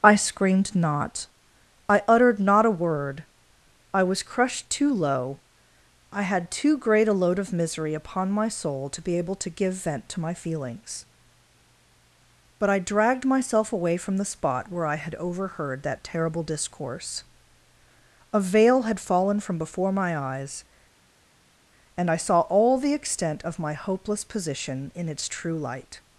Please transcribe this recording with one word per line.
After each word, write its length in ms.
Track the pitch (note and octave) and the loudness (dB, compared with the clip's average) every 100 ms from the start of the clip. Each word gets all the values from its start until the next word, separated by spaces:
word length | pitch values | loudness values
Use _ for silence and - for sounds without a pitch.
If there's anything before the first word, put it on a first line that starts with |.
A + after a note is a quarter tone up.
I 120 | G#3 | 8
screamed 580 | G#3 - - G3 F#3+ G3 | 8 2 0 4 4 2
not, 540 | F3+ E3 C#3+ - - - _ _ _ _ _ - | 0 0 0 -4 -8 -14 _ _ _ _ _ 2
I 140 | G3+ - | 2 6
uttered 320 | A#3 B3 G#3 | 6 6 4
not 260 | G3 G3+ | 4 6
a 60 | A3+ | 6
word: 520 | F3+ E3+ D3+ C#3 C#3 - _ _ _ _ _ _ | 2 0 -2 -4 -8 -16 _ _ _ _ _ _
I 80 | G3 | 2
was 220 | F#3 F#3+ | 2 0
crushed 440 | - - B3+ - - | -4 0 0 0 -8
too 240 | - C#4+ | 0 0
low, 460 | A#3 D3 C3 B2+ C#3 _ _ _ _ _ _ _ | 2 0 0 -2 -8 _ _ _ _ _ _ _
I 120 | G3 | -6
had 260 | F#3+ F#3+ E3+ | 0 -2 -2
too 260 | - D4 | 0 2
great 320 | D4 A#3 G#3+ A3 | 2 4 4 4
a 60 | |
load 240 | G3 F3+ F3+ | 4 2 0
of 160 | F#3+ | -2
misery 400 | F3 D#3+ - D#3 | -2 -2 -4 -4
upon 380 | D#3 - F#3 F#3+ | -6 -6 -4 -2
my 180 | G#3 A3 | 0 -2
soul 400 | - D#3 C3+ C#3 | -4 -6 -6 -8
to 120 | - | -8
be 180 | F3+ F3 | -4 -2
able 160 | F3 | -2
to 140 | F#3+ F3+ | -6 -8
give 240 | D#3+ F#3+ | -2 -2
vent 340 | F#3 F3 C#3 - | -2 -4 -6 -8
to 100 | - | -6
my 140 | D#3+ | -6
feelings; 720 | F3 E3 D#3+ C3 A#2 - - - _ _ _ _ _ _ _ _ _ _ _ _ _ _ _ | -6 -6 -6 -6 -10 -14 -14 -16 _ _ _ _ _ _ _ _ _ _ _ _ _ _ _
but 100 | G3+ | 0
I 120 | G3 | 2
dragged 460 | F3+ G#3 A3 B3+ | 2 2 2 2
myself 460 | C4 C4 B3 A3 G#3+ | 2 0 2 0 0
away 240 | G#3 E3+ | -2 0
from 220 | F3 - F#3+ | -2 -2 -2
the 80 | |
spot 460 | G3+ - D3+ B2+ - | -2 -4 -2 -2 -6
where 160 | F3 D#3 | -4 -4
I 80 | |
had 180 | D3+ D#3 | -4 -6
overheard 680 | D#3+ F3 F3 F#3+ - C#3+ C3 | -8 -6 -6 -8 -6 -6 -6
that 200 | C#3+ - | -6 -8
terrible 380 | - D#3+ E3 D#3+ | -8 -4 -2 -4
discourse, 840 | D#3 D#3 - - C3+ B2+ - - - _ _ _ _ _ _ _ _ _ _ | -6 -6 -6 -8 -10 -10 -10 -12 -14 _ _ _ _ _ _ _ _ _ _
a 60 | G#3+ | -2
veil 420 | F#3+ G#3+ A3+ C4 | 4 6 6 6
had 180 | A3+ G#3 | 2 -4
fallen 400 | - F3+ G3 G#3 | 0 2 2 -2
from 200 | - E3+ | -2 -6
before 320 | D#3 - F#3+ | -4 -2 -2
my 260 | G3 F3+ D#3 | 0 -2 -2
eyes, 460 | C3+ C3+ C#3 - - _ _ _ _ _ _ _ _ _ _ _ _ - | -4 -8 -10 -12 -16 _ _ _ _ _ _ _ _ _ _ _ _ -2
and 100 | F3 | 0
I 80 | D#3+ | 0
saw 260 | - F3 | 4 2
all 360 | D#3+ F#3+ A#3 C4 | 4 4 4 2
the 160 | C#4+ | 0
extent 480 | D4 - - E3 D3+ | -2 -4 -4 -4 -4
of 160 | E3+ E3 | -8 -6
my 140 | D#3 | -6
hopeless 500 | D3 - F#3+ - G#3 | -6 -6 -6 -4 -6
position 680 | - G#3+ E3 C3+ - C3 C#3+ | -6 -8 -6 -6 -6 -8 -8
in 140 | F3 E3 | -8 -8
its 200 | C#3+ - | -6 -8
true 300 | - E3 D#3+ | -8 -6 -4
light. 420 | C3 B2+ - - _ | -6 -8 -14 -20 _